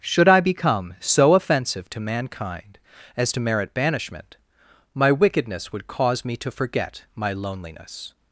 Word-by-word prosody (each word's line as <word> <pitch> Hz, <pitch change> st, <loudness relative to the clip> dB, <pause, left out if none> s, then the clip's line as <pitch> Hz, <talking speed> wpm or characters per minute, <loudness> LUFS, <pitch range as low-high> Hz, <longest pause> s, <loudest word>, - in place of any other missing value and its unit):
Should 170 Hz, +1 st, +3 dB
I 190 Hz, 0 st, +10 dB
become 160 Hz, -, -1 dB
so 145 Hz, -, +6 dB
offensive 135 Hz, -, 0 dB
to 115 Hz, -, -9 dB
mankind 110 Hz, -4 st, -8 dB, 0.4 s
as 125 Hz, 0 st, 0 dB
to 130 Hz, -, -5 dB
merit 110 Hz, -4 st, -2 dB
banishment, 140 Hz, +1 st, -4 dB, 0.6 s
my 140 Hz, 0 st, +4 dB
wickedness 140 Hz, -, 0 dB
would 105 Hz, -1 st, -9 dB
cause 125 Hz, -2 st, -1 dB
me 120 Hz, -2 st, -6 dB
to -, -, -7 dB
forget -, -, -5 dB
my 105 Hz, -2 st, -3 dB
loneliness. 95 Hz, -5 st, -11 dB
120 Hz, 145 wpm, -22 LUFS, 100-140 Hz, 0.6 s, I